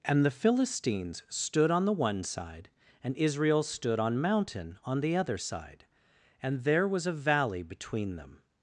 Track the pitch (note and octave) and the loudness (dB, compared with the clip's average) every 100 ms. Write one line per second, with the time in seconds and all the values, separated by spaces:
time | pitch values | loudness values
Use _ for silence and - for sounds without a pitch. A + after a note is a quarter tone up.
0 | - C#3+ C#3+ - A3 B3 C4 - C3 G2+ | 4 4 4 4 2 4 0 -2 -2 -2
1 | F2 E2+ - - - D#3 D#3 E3+ G3 G3 | -4 -10 -12 -8 -2 2 2 4 0 2
2 | A#2 G2+ F2+ - E2 D#2+ F2+ _ _ _ | 0 0 -4 -8 -10 -12 -18 _ _ _
3 | B2+ C3 D#3 C#3+ D3+ D3+ D3 - B2 A2 | -8 0 0 2 4 4 0 -2 0 2
4 | A2 A#2+ E3+ G#3+ G3 G2+ E2 F#2 - C3+ | 2 2 2 2 0 -6 -10 -10 -4 -2
5 | D#3 F3 F3+ G2 - F2 D2+ D2 - _ | 0 0 0 -4 -4 -8 -10 -20 -20 _
6 | _ _ _ _ C3 C3+ B2+ D#3 G3 F#3+ | _ _ _ _ -4 -2 2 2 2 0
7 | E3+ D#3 C#3+ D3 B2+ F#2 E2+ - - A2+ | -2 -2 2 2 2 -2 -8 -12 -6 -4
8 | G2+ F2 C#2+ D2 _ _ | -4 -6 -12 -20 _ _